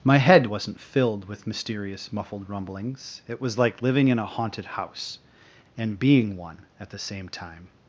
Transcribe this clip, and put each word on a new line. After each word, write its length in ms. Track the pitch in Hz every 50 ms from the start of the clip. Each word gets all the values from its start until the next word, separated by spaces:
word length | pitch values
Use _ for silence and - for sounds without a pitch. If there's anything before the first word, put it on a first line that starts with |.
| _
My 140 | 131 139
head 300 | 143 127 147 185 180 123
wasn't 340 | 104 104 101 - 107 - -
filled 480 | - - - 139 127 117 107 101 95 95
with 180 | 104 - -
mysterious 640 | 110 107 - - - 110 104 101 98 98 92 - -
muffled 360 | 110 104 101 - 104 101 98 95
rumblings. 720 | 101 101 95 92 95 95 104 123 131 - - - - - _ -
It 140 | 117 -
was 160 | 131 123 104 117
like 240 | 123 117 98 -
living 260 | 117 131 131 143 135 131
in 100 | 123 113
a 80 | 107
haunted 380 | 98 - - 117 107 - - 95
house 540 | - - - 92 - - - - - - - _ _ _ _ - - _ - _ _ _
and 220 | - 113 110 104 92
being 380 | 123 139 143 131 113 104 98
one 220 | 90 87 82 80 80 - _ _ _
at 100 | 101 -
the 80 | - 98
same 300 | - - 104 98 95 90
time. 420 | - - 92 85 82 82 87 90 _ _ _